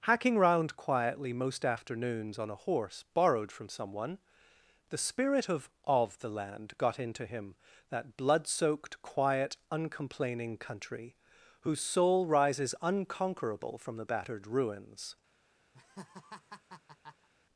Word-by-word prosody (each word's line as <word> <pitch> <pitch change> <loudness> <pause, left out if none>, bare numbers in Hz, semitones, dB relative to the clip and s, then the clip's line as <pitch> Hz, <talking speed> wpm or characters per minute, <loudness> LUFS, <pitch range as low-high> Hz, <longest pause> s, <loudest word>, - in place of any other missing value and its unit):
Hacking 235 0 +6
round 170 -4 +6
quietly 130 -1 0
most 130 +2 -2
afternoons 115 -3 -2
on 110 -1 -3
a 105 - -7
horse 95 - -2
borrowed 105 -3 +4
from 110 - -13
someone, 105 - -6 0.7
the - - -5
spirit 265 0 +2
of 165 -8 -2 0.2
of 120 -7 +4
the 120 - -6
land 105 0 -8
got 120 +2 +2
into 115 -3 -6
him, 105 -5 -9 0.4
that 105 - -6
blood 150 +4 +4
soaked, 150 -2 +1
quiet, 135 -1 +1 0.2
uncomplaining 130 -7 -4
country, 115 +5 -10 0.5
whose 155 -3 0
soul 185 0 +5
rises 140 -3 +4
unconquerable 185 - -2
from 125 -3 -10
the 110 - -8
battered 110 -5 -4
ruins. 110 -5 -3
130 Hz, 115 wpm, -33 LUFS, 110-160 Hz, 0.7 s, Hacking